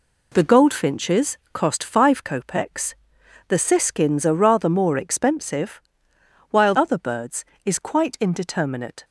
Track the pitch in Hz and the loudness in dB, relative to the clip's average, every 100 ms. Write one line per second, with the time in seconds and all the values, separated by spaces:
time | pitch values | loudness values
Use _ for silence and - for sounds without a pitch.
0 | _ _ _ - 156 240 285 - 139 143 | _ _ _ 0 4 6 6 2 -4 -4
1 | - 180 285 - _ - 160 - - 220 | -2 0 -2 -8 _ -4 -2 -2 -2 2
2 | 277 262 - 135 - - - - - - | 4 2 -4 -8 -6 -6 -6 -8 -10 -12
3 | _ _ _ - _ - - 359 - - | _ _ _ -20 _ -2 0 0 0 -2
4 | 151 147 160 160 214 226 170 180 185 135 | 0 0 0 2 2 2 0 0 0 -2
5 | - - 247 311 - 143 180 - _ _ | -4 -2 -2 -2 -6 -6 -6 -12 _ _
6 | _ _ _ _ _ 214 208 196 330 254 | _ _ _ _ _ 2 4 2 0 -2
7 | - 120 120 - - _ - 175 - 302 | -4 -6 -8 -12 -14 _ -6 -6 -2 -2
8 | 320 - 196 175 180 - 143 127 120 - | -2 -2 -4 -2 -6 -4 -4 -4 -8 -12
9 | - | -20